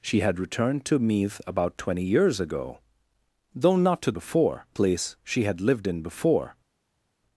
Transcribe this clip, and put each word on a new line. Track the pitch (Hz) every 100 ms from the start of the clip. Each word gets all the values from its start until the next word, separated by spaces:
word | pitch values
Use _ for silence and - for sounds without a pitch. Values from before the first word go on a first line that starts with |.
She | - 107
had | 98 87
returned | 92 - 120 139
to | - 147
Meath | 113 104 101 -
about | - 92 87 -
twenty | - 90
years | 92 120 196 104
ago, | 82 73 64 62 _ _ _ _ _ _ _
though | 131 165
not | 185 180 175
to | -
before | 87 - 165 123 65 -
place | - 98 90 - -
she | - 127
had | 104 87
lived | 104 123 98
in | 87
before. | 82 - 165 113 64 - _ _ _ _ _ _ _